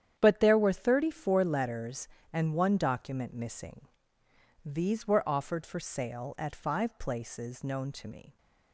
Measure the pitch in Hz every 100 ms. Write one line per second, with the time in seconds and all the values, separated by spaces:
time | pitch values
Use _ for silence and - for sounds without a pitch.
0 | _ _ 214 202 214 220 208 185 - 269
1 | 320 - - 190 180 143 127 117 117 127
2 | - - _ 160 160 151 190 196 147 123
3 | - 131 123 123 117 - - - - _
4 | _ _ _ _ _ _ 151 143 185 226
5 | - 208 - 139 - 170 - 175 - -
6 | 120 120 131 - 151 - 151 156 226 _
7 | - 120 117 - 120 123 139 135 135 -
8 | 107 - - _ _ _ _